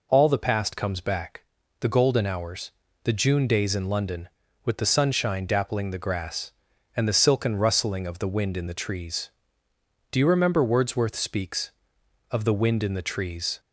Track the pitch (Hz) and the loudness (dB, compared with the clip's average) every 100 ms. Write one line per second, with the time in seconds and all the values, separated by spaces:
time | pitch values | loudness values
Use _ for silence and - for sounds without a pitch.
0 | _ 135 151 139 - 110 101 - 101 92 | _ 6 6 4 2 0 -2 -4 -4 -2
1 | 101 92 85 - _ _ _ _ 113 123 | -4 -4 -6 -16 _ _ _ _ 2 4
2 | 127 120 101 92 85 92 - _ _ _ | 4 2 0 -4 -8 -10 -14 _ _ _
3 | - 107 135 143 127 110 104 101 95 101 | -4 0 2 2 2 2 2 0 0 -2
4 | 98 87 90 _ _ _ - 110 110 - | -2 -6 -10 _ _ _ -4 -2 0 2
5 | 139 131 110 95 92 101 98 104 98 92 | 2 0 -2 -4 0 0 0 -4 -4 -4
6 | 95 90 82 - - _ _ _ _ - | -4 -4 -4 -10 -12 _ _ _ _ -2
7 | 107 104 - 135 120 104 107 - 113 95 | 0 4 4 4 0 2 2 2 -2 -4
8 | 90 87 98 101 101 90 85 85 - 92 | -6 -4 -4 -2 -2 -2 -4 -6 -6 -6
9 | 85 - - _ _ _ _ _ _ _ | -6 -8 -10 _ _ _ _ _ _ _
10 | _ 127 143 180 180 170 120 123 123 123 | _ 2 4 4 4 2 4 2 2 0
11 | 113 - - 104 95 - - _ _ _ | -2 -2 -4 -4 -4 -6 -8 _ _ _
12 | _ _ _ 117 107 104 113 113 101 95 | _ _ _ -2 0 2 2 2 -2 -4
13 | - - 92 85 - - _ | -4 -6 -6 -6 -8 -8 _